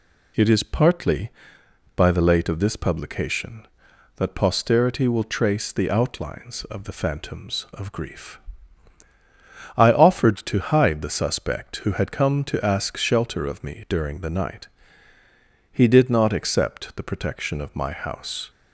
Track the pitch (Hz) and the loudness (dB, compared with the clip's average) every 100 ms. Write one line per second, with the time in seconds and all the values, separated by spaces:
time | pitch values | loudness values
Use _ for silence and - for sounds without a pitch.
0 | _ _ _ - 107 110 - - 156 175 | _ _ _ 2 4 4 0 2 2 2
1 | - 73 107 _ - - _ _ _ - | -2 -2 -4 _ -20 -20 _ _ _ 2
2 | 90 87 85 85 - 82 104 - - 80 | 4 6 4 4 2 0 -2 0 -4 -4
3 | 71 - 71 - - 113 - _ _ _ | -6 -6 -4 -6 -8 -16 -20 _ _ _
4 | _ _ 95 - 95 - - 117 123 123 | _ _ -6 0 0 0 2 2 2 0
5 | 127 117 110 - 110 104 - - 95 104 | 0 0 -2 0 0 0 -4 -2 0 2
6 | 127 - 76 - - - - 101 104 - | 0 -4 -12 -12 -14 -14 -12 -12 -12 -4
7 | 82 76 - 82 - - - - 98 - | -4 -4 -10 -14 -8 -10 -10 -12 -10 -8
8 | 71 - - - - - - - - _ | -10 -12 -18 -16 -16 -16 -20 -20 -20 _
9 | _ _ _ _ - - - - 117 123 | _ _ _ _ -20 -20 -10 4 6 8
10 | 175 - 117 101 - 101 - 151 117 76 | 6 8 2 2 -4 -4 0 2 2 0
11 | 76 - 73 - - 60 - - 107 92 | -6 -4 -2 -2 -4 -6 -6 -4 -2 0
12 | 98 - 139 143 139 - 107 98 - - | -2 0 0 0 -2 -2 0 0 -2 -4
13 | - 120 117 85 71 - 73 101 104 87 | 0 0 0 -4 -6 -6 -10 -10 -4 -2
14 | 73 73 82 87 73 - - _ - _ | -2 -6 -4 -4 -4 -8 -20 _ -20 _
15 | _ _ _ _ _ _ _ - 120 127 | _ _ _ _ _ _ _ 2 6 8
16 | 127 117 107 92 - - 69 - - - | 6 2 2 0 -2 0 -2 -4 -14 -12
17 | - - - - - 76 73 - 69 78 | -10 -6 -6 -8 -8 -8 -8 -6 -8 -6
18 | - - - - - _ _ | -10 -10 -10 -10 -12 _ _